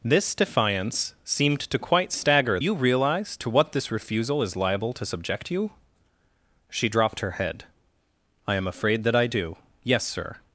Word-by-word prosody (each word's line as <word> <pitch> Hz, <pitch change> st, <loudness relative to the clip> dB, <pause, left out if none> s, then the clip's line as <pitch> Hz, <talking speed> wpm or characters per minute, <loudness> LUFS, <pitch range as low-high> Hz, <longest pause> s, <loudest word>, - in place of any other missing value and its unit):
This -, -, +3 dB
defiance 100 Hz, -3 st, +1 dB
seemed 145 Hz, 0 st, +2 dB
to -, -, -2 dB
quite 180 Hz, +1 st, +2 dB
stagger 145 Hz, -5 st, +4 dB
you 200 Hz, +9 st, 0 dB
realize 140 Hz, +7 st, +1 dB
to 120 Hz, -6 st, -5 dB
what 150 Hz, +3 st, +3 dB
this 135 Hz, -4 st, -2 dB
refusal 115 Hz, +6 st, -2 dB
is 95 Hz, -4 st, -3 dB
liable 100 Hz, +5 st, -1 dB
to -, -, -8 dB
subject 90 Hz, -, -5 dB
you?" 205 Hz, +4 st, -2 dB, 1.0 s
She 120 Hz, -, 0 dB
dropped 110 Hz, 0 st, +1 dB
her -, -, -3 dB
head. -, -, -5 dB, 0.8 s
"I 100 Hz, -, +2 dB
am 95 Hz, -1 st, -2 dB
afraid 110 Hz, +4 st, 0 dB
that 115 Hz, +1 st, +3 dB
I 120 Hz, 0 st, +5 dB
do; 100 Hz, -9 st, -3 dB, 0.3 s
yes, -, -, +2 dB
sir." -, -, -7 dB
120 Hz, 165 wpm, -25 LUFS, 105-145 Hz, 1.0 s, I